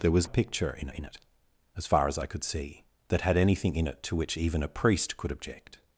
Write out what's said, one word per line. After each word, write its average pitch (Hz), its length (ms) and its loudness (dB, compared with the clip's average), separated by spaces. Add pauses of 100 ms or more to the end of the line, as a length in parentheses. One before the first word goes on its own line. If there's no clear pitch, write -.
There 85 100 4
was 87 160 4
a - 40 -4
picture - 440 -2
in 67 180 -8
in 69 160 -10
it, - 160 -16 (560)
as - 100 -10
far 71 220 4
as 71 100 -4
I 71 80 -4
could - 160 -8
see, 71 420 -8 (260)
that 87 120 2
had 90 160 4
anything 92 380 4
in 80 100 0
it 65 160 -8
to - 140 -6
which 80 200 -4
even 82 280 0
a 71 40 -4
priest - 500 0
could 71 120 -6
object. - 480 -12 (200)